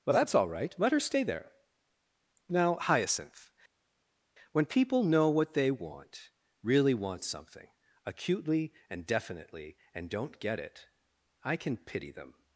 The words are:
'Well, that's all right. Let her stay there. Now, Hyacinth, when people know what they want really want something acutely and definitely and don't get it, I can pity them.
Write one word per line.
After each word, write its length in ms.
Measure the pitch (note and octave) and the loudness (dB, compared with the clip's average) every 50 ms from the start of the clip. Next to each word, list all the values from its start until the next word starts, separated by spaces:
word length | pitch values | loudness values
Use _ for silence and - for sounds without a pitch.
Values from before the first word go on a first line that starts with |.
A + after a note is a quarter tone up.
| _ | _
'Well, 120 | - - | 4 4
that's 200 | - C#4+ - - | 4 4 4 2
all 120 | A#2+ G2 | 2 2
right. 260 | E2+ E2 E2 A#2+ F3 - - | 2 -2 -4 -4 -6 -2 0
Let 120 | F#3+ B3+ | 0 2
her 80 | D4+ D4 | 2 0
stay 240 | - - - C4+ C4 | 0 0 0 0 0
there. 300 | D#3+ E2 D#2+ - - _ _ _ _ _ _ _ _ _ _ _ _ _ _ _ _ _ _ _ - | 0 -4 -6 -8 -14 _ _ _ _ _ _ _ _ _ _ _ _ _ _ _ _ _ _ _ -2
Now, 260 | F3 F3 F3 F3 E3+ | 0 2 2 2 0
Hyacinth, 760 | - - - D#3+ B2 G2 - - - D2+ - _ - - _ _ _ - _ _ _ _ _ _ _ _ _ _ _ _ _ _ - - _ | 0 2 2 4 4 4 0 -2 -4 -4 -12 _ -20 -20 _ _ _ -20 _ _ _ _ _ _ _ _ _ _ _ _ _ _ -20 -20 _
when 140 | _ D3+ D3+ | _ 0 0
people 380 | - - B3+ C4 B3+ - B3+ A3+ | 2 2 2 2 4 2 2 4
know 260 | E3 D#3+ D#3+ D#3 D#3 | 4 4 6 6 4
what 240 | D3+ D#3 D#3 - - | 4 2 2 2 0
they 180 | D3+ C3+ C3+ | 0 2 2
want 600 | C#3 A#2+ F2+ D#2 - - D2+ _ - - - - _ _ _ _ _ _ - | 0 -2 -6 -12 -12 -14 -18 _ -20 -20 -20 -20 _ _ _ _ _ _ 0
really 300 | A2 C3 C#3 C#3 C#3 C3 | 2 4 6 6 4 2
want 300 | G#2+ G2 G2 F#2 F2 - | 2 0 -4 -4 -6 -8
something 480 | - - D2+ D2 _ - - - _ _ _ _ _ _ _ _ | -8 -8 -10 -12 _ -20 -20 -20 _ _ _ _ _ _ _ _
acutely 680 | - - - - - F3+ G#3 E3+ D3+ D#3+ D#3+ D#3+ D3+ _ - _ _ | -12 -10 -6 -2 -2 -2 -2 0 0 0 0 -2 -4 _ -20 _ _
and 160 | - F2+ E2+ | -10 -10 -4
definitely 720 | - - - - - F#2 E2 D#2 - - D#2+ D2+ D#2 - _ _ _ _ | -2 -2 -2 -2 -4 -12 -12 -12 -14 -14 -14 -14 -14 -16 _ _ _ _
and 160 | F2 F2 E2 | -10 -8 -6
don't 300 | G2+ G#2 B2 D#3+ - _ | -4 -6 -6 -6 -10 _
get 200 | - G#2 A2 E2+ | -4 -4 -4 -4
it, 280 | D2 - _ - - _ _ _ _ _ _ _ _ _ _ _ - | -6 -12 _ -20 -20 _ _ _ _ _ _ _ _ _ _ _ -6
I 120 | B2+ D#3+ | -6 -6
can 180 | D#3+ - D#3 B2 | -4 -4 -6 -6
pity 360 | - _ - - - - D2 | -6 _ -10 -8 -8 -8 -8
them. 300 | C2+ - C#2+ C2 - _ _ _ _ | -14 -16 -16 -16 -20 _ _ _ _